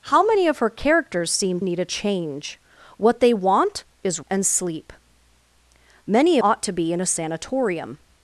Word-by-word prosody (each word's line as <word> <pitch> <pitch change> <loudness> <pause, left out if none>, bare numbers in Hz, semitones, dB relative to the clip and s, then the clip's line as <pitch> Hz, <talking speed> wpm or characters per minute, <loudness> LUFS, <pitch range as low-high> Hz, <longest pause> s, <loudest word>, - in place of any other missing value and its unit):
How 310 +6 +4
many 420 -6 +3
of 300 - +1
her 230 - +1
characters 215 - 0
seem 180 0 0
need 180 -2 -3
a 180 - -1
change 170 -10 -5 0.4
what 230 +3 +2
they 245 -2 +5
want 200 - +1 0.2
is 180 -5 -3
and 195 0 -1
sleep! 170 -3 0 1.1
Many 260 - +4
ought 205 - +2
to 205 - -2
be 170 -2 -2
in 175 +1 -3
a - - -4
sanatorium. 165 - -3
195 Hz, 160 wpm, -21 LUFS, 170-245 Hz, 1.1 s, they